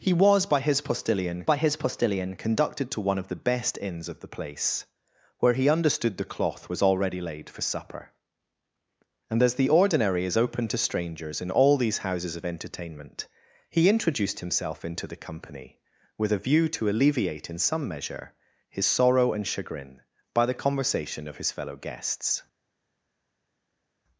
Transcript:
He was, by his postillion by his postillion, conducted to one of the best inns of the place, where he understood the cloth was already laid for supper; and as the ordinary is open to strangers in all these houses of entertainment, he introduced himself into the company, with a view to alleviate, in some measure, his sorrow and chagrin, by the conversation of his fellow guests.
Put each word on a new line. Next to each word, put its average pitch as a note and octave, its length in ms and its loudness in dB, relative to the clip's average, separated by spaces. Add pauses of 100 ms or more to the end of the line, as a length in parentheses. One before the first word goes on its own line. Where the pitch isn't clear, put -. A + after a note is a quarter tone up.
He F#3 120 2
was, G3 340 6
by C#3 140 2
his C#3 200 2
postillion F#2 640 0
by D3 140 2
his D3+ 180 2
postillion, G2 600 0
conducted A#2+ 560 0
to A2 100 -4
one G2 160 2
of F#2 120 -6
the - 160 -6
best B2 320 0
inns E2+ 320 -6
of E2 100 -10
the - 80 -14
place, - 560 -6 (540)
where B2 160 4
he C3 160 4
understood D3 480 2
the G2 80 -4
cloth - 420 -4
was F2+ 160 0
already F#2+ 380 2
laid D#2 280 -8
for - 120 -12
supper; - 500 -8 (1160)
and A2+ 120 2
as B2 140 4
the C3+ 140 2
ordinary C#3 560 4
is F#2 100 -2
open A#2 320 0
to A#2 100 -2
strangers E2 640 -4
in F2+ 100 -6
all C#3 280 4
these A#2 220 0
houses F2+ 360 -4
of E2 80 -8
entertainment, E2+ 840 -8 (420)
he E3+ 180 4
introduced F3 540 0
himself F2 420 -4
into E2+ 240 -6
the E2 80 -8
company, D2 640 -12 (380)
with G#2+ 160 2
a G2 100 0
view D#3 240 4
to A2+ 220 0
alleviate, G#2+ 600 2
in E2 80 -6
some D#3 300 -2
measure, C#2+ 460 -8 (360)
his - 160 -2
sorrow B2+ 480 4
and G#2 140 -2
chagrin, C#2 560 -8 (320)
by A#2+ 100 4
the B2 140 0
conversation B2+ 680 -2
of D2 100 -10
his - 140 -4
fellow C#2+ 240 -6
guests. - 680 -6 (1800)